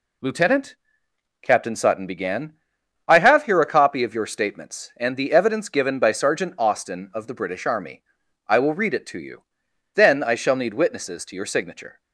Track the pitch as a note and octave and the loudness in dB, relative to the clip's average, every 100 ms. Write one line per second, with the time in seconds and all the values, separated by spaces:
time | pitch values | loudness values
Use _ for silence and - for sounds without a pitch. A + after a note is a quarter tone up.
0 | _ _ C3 C3 F3 C#4 C4+ _ _ _ | _ _ -8 0 2 2 -2 _ _ _
1 | _ _ _ _ - A#2+ - G#2+ G#2+ F#2 | _ _ _ _ 2 2 2 0 0 0
2 | F#2 F2+ F#2 G#2 D#3 _ _ _ _ _ | -6 -6 -4 -6 -8 _ _ _ _ _
3 | - E3 G#3+ D4 C4+ F3+ C#3+ D#3 C#3+ C#3 | 2 6 6 4 2 2 4 4 4 2
4 | A#2+ A2 G2+ - G#2 D#2+ D2+ - - _ | -2 -2 -6 -2 -4 -4 -16 -16 -16 _
5 | B2 C3 C3+ D#3 G#3+ A3 G3+ C#3+ C3 C3 | -6 -4 2 4 4 -2 -2 -2 -2 2
6 | A#2 G#2+ C#3 D#3 F#3 - A2 G2 - F2+ | 0 2 -2 -2 -6 0 0 0 -8 -10
7 | G2 A2 G#2+ - F#2+ F#2 D3 A2+ D#2 B1+ | -10 -12 -10 -8 -8 -6 -4 -6 -8 -18
8 | _ _ _ _ - A2+ C#3+ D#3 G#3+ B2+ | _ _ _ _ 2 2 2 -2 -4 -4
9 | - F#2 C#2 A#1+ _ _ _ _ _ - | -8 -14 -14 -18 _ _ _ _ _ 4
10 | G3+ C#3 A#2 A#2 - C3 A#2+ G#2+ D#3+ G2+ | 6 6 0 0 0 0 -2 -2 -2 -2
11 | - E2+ - F#2 G#2 C3+ E2+ - - _ | -12 -12 -12 -10 -4 -4 -6 -16 -20 _
12 | _ | _